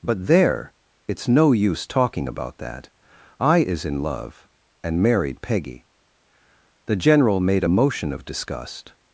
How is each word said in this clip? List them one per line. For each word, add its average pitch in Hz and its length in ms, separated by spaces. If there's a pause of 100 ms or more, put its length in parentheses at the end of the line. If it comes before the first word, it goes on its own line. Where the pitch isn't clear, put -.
But 92 240
there, 123 460 (340)
it's - 200
no 143 240
use 104 340
talking 117 420
about 62 300
that. 60 320 (500)
I 156 200
is 87 260
in 71 160
love, 60 460 (360)
and 82 180
married 95 400
Peggy." 76 440 (1000)
The 110 80
General 117 440
made 92 240
a 90 60
motion 98 460
of 64 120
disgust. - 680 (200)